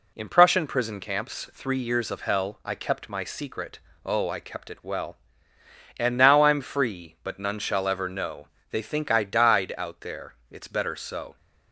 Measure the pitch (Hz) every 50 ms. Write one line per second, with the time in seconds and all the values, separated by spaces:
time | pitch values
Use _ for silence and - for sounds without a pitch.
0 | _ _ _ - 110 98 - 180 175 175 - 185 160 143 - 135 117 110 107 98
1 | 92 - 98 101 117 117 - - - - _ - - 135 131 131 123 117 120 120
2 | 113 - 101 - - 117 104 98 95 101 104 _ _ 107 104 - - - 139 -
3 | - - 101 95 95 - - - 147 131 - - 87 - - - - - - _
4 | _ - 104 107 95 87 90 90 - - - - - - 87 - - 95 98 95
5 | 82 80 85 _ _ _ _ _ _ _ _ _ _ - - - - - - -
6 | 120 123 123 123 131 135 143 147 147 147 147 147 131 - - 139 135 117 98 87
7 | 85 80 _ _ _ 95 95 - 98 101 104 107 - - 107 98 95 95 95 90
8 | 95 92 92 98 90 82 78 73 73 - _ _ _ _ - 113 107 - 151 151
9 | 151 - 113 113 107 98 98 113 120 117 110 101 95 92 - - 90 85 85 _
10 | - 90 78 73 69 - - _ _ _ - - - - - 107 98 85 80 -
11 | - - 98 87 76 - - _ _ _ _ _ _ _